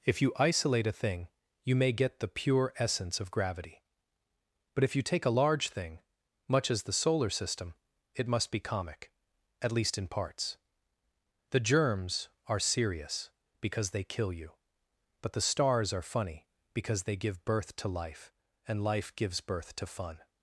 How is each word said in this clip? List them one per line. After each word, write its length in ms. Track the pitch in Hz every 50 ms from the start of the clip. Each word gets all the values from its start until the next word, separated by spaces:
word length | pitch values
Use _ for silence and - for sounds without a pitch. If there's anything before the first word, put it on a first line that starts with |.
| _
If 160 | - - -
you 140 | 135 131 -
isolate 500 | - 139 165 165 - - 151 127 117 110
a 40 | 110
thing, 360 | - - - 107 92 87 85 - _ _ _ _ _ _ _
you 120 | 127 127
may 160 | 127 131 131
get 300 | 120 107 131 127 _ _
the 60 | 113
pure 460 | 101 _ - - 147 131 131 131 127 - -
essence 400 | 120 113 - - 98 87 - -
of 100 | 101 92
gravity. 540 | - 110 98 92 90 90 90 82 - _ _ _ _ _ _ _ _ _ _ _ _ _ _ _ _ _ _ _ _
But 100 | 131 131
if 120 | 127 -
you 80 | 139 123
take 220 | - 180 175 -
a 120 | 131 113
large 360 | 123 139 151 156 143 - -
thing 280 | - - 90 82 80 82 _ _ _ _ _ _ _ _ _
(much 240 | - 131 135 127 -
as 140 | 123 101 -
the 80 | -
Solar 360 | 98 - - 160 160 160 127 98
System) 460 | - - 101 - - - 92 85 - _ _ _ _ _ _ _ _
it 140 | - 120 120
must 240 | 120 113 - -
be 80 | - 110
comic, 500 | - - 120 101 90 80 - _ - _ _ _ _ _ _ _ _ _ _ _
at 120 | - 117
least 260 | 117 117 110 - - 107
in 80 | 95
parts. 500 | - - 107 92 80 - - - - - _ _ _ _ _ _ _ _ _ _ _ _ _ _ _ _ _ _ _
The 80 | - 131
germs 680 | 113 104 135 160 156 127 104 95 92 90 - - - - _ _ _
are 140 | - 113 98
serious, 720 | - - - 123 117 104 90 78 73 - - - - - _ _ _ _ _ _
because 300 | - 107 - 117 107 95
they 240 | - 104 95 _ -
kill 180 | - 110 95
you. 200 | 90 82 80 80 - _ _ _ _ _ _ _ _ _ _ _ _ _
But 120 | - 113
the 160 | - - - -
stars 440 | - - 143 135 127 117 107 95
are 220 | 101 92 85 - -
funny, 320 | 120 107 87 80 78 _ _ _ _ _ _
because 300 | _ 117 - - 110 95
they 140 | - - 104
give 280 | 95 - 110 95 87 _
birth 300 | - 110 110 98 - -
to 140 | - - 104
life, 440 | 92 87 85 82 76 - - - _ _ _ _ _ _ _ -
and 200 | 110 104 104 107
life 240 | 107 107 95 - _
gives 240 | - 113 98 90 -
birth 340 | - - 95 85 85 - -
to 120 | - -
fun. 360 | - - - 92 82 82 82 - _ _ _